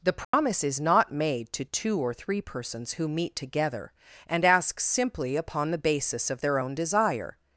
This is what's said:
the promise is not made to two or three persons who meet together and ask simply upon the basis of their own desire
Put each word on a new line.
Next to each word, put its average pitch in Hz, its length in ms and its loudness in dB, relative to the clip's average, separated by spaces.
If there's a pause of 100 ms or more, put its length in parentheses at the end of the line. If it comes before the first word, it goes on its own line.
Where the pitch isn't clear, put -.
the 180 100 2
promise 277 500 0
is 139 160 -2
not 165 340 4
made 147 400 -2
to 135 120 -6
two 208 360 -2
or 123 140 0
three 196 280 -4
persons 120 520 -8
who 160 160 -2
meet 165 260 -2
together 131 560 -4 (360)
and 170 180 0
ask 180 340 4
simply 160 560 -2
upon 156 360 -2
the 165 120 -2
basis 143 480 0
of 127 80 -4
their 143 200 2
own 131 180 -2
desire 165 640 0 (180)